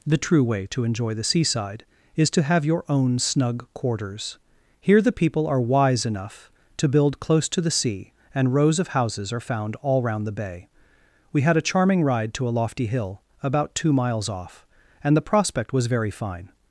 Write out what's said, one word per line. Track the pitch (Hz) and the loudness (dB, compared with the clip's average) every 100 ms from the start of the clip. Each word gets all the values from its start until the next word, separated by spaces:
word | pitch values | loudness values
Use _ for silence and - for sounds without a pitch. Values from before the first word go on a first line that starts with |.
The | - 156 | 0 -2
true | - 165 | 4 4
way | 117 107 95 | 4 -2 -4
to | - | -4
enjoy | 117 113 113 | -2 -2 -4
the | 110 | -4
seaside | 110 170 156 117 101 107 _ _ _ | -2 0 0 -2 -6 -12 _ _ _
is | - 156 | 0 2
to | - | 2
have | 143 175 | 2 0
your | 147 170 - | 2 -2 0
own | 139 131 123 | 2 2 0
snug | - 143 120 120 - | 0 0 0 -4 -10
quarters. | - 127 110 101 104 - - _ _ _ _ | -6 -4 -4 -6 -10 -12 -14 _ _ _ _
Here | - 208 | 4 4
the | 226 | 4
people | - 160 156 | 0 0 0
are | 160 135 | 0 0
wise | 117 135 135 123 120 | 2 2 4 2 -2
enough | 101 101 - - _ _ - | -4 -8 -16 -20 _ _ -4
to | 151 | 2
build | 147 143 131 | 4 2 0
close | - 160 - | 0 0 0
to | - | -4
the | 165 | -2
sea, | - 127 98 - _ _ | -2 -2 -6 -12 _ _
and | 139 131 | 0 2
rows | 135 151 160 | 4 4 2
of | 180 | -2
houses | 139 117 - 98 | -2 -2 -4 -6
are | 117 | -6
found | - 113 107 110 | -4 -4 -4 -6
all | 139 131 | 0 0
round | 117 107 | 0 -4
the | 107 | -4
bay. | 104 101 87 - _ _ _ _ _ _ | -6 -8 -10 -16 _ _ _ _ _ _
We | 151 | 0
had | 143 | 2
a | 160 | 2
charming | - 185 185 190 | 2 2 4 4
ride | 143 120 110 | 2 0 -2
to | - 123 | -4 -2
a | |
lofty | 117 113 - 117 | 0 -2 -2 -4
hill, | 127 98 98 _ _ | -2 -4 -10 _ _
about | 139 147 147 | -2 -2 -2
two | - 160 | -2 2
miles | 135 123 113 101 | 2 2 -2 -4
off, | 95 85 - _ _ _ _ | -8 -10 -18 _ _ _ _
and | 143 | 2
the | 151 | 2
prospect | - 214 196 131 110 | 4 0 2 -4 -2
was | 135 | -2
very | 117 120 110 | 0 0 -2
fine. | - 107 87 95 _ _ | -4 -8 -8 -14 _ _